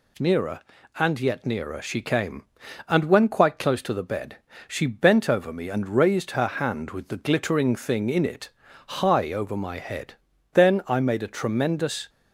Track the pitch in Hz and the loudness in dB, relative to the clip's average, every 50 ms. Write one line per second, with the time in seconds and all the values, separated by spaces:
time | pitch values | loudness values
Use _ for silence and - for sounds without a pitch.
0 | _ _ _ - 131 165 190 151 92 78 85 - _ _ _ - - _ _ - | _ _ _ -4 0 2 2 2 0 -4 -8 -12 _ _ _ -20 -20 _ _ -2
1 | 160 165 160 123 127 131 107 - - 120 117 101 76 73 76 80 - - - 117 | 0 0 0 0 0 -2 -2 -2 -4 -4 -4 -4 -4 -6 -8 -10 -10 -6 -8 -6
2 | 104 - 127 117 104 85 69 69 - _ _ _ - - - - - - 165 165 | -2 0 0 0 0 -2 -8 -12 -16 _ _ _ -20 -20 -18 -18 -4 0 2 2
3 | 156 156 190 202 226 214 - - 175 156 - _ - 143 131 120 - - 110 98 | 4 6 6 6 6 4 4 4 4 4 4 _ 0 0 0 0 -2 -4 -4 -4
4 | 92 - 110 78 64 73 - - _ _ - - - _ - - 160 135 107 - | -4 -4 -6 -6 -6 -10 -16 -20 _ _ -20 -20 -16 _ -4 -4 -2 -4 -2 4
5 | - 175 214 226 - - 123 101 85 82 80 82 85 92 98 107 101 95 101 123 | 6 6 6 6 4 2 0 0 -2 -8 -10 -8 -8 -6 -4 -4 -4 0 2 4
6 | 156 185 196 190 175 - - 139 120 - - - 143 123 95 78 80 - - 92 | 4 4 4 0 -2 -2 -2 -2 -2 -2 -2 -2 -2 -2 -2 -4 -8 -8 -10 -10
7 | 92 _ 123 90 _ 147 156 156 - - 165 151 139 127 117 - - - 127 107 | -8 _ -10 -6 _ 0 0 0 0 -2 0 0 2 2 0 0 -2 -4 -2 -2
8 | 104 113 147 180 156 95 - - - - _ _ _ - - - - - - - | 0 0 0 0 0 0 -4 -10 -16 -18 _ _ _ -20 -20 -20 -16 -14 -6 0
9 | - 190 180 135 87 76 90 107 107 101 104 101 95 90 87 87 - - 101 78 | 2 2 4 2 2 -2 -4 -6 -6 -4 -6 -6 -6 -6 -8 -10 -10 -10 -10 -10
10 | - - - _ _ _ _ _ _ _ _ 175 180 185 196 196 - - 127 131 | -10 -14 -20 _ _ _ _ _ _ _ _ 6 6 6 4 0 0 0 0 0
11 | 131 127 117 110 107 98 - - - 113 107 120 139 156 165 151 160 - - - | 2 0 0 -2 -4 -8 -8 -6 -4 -2 0 0 0 0 0 -2 -4 -4 -4 -8
12 | - - _ _ _ _ | -12 -14 _ _ _ _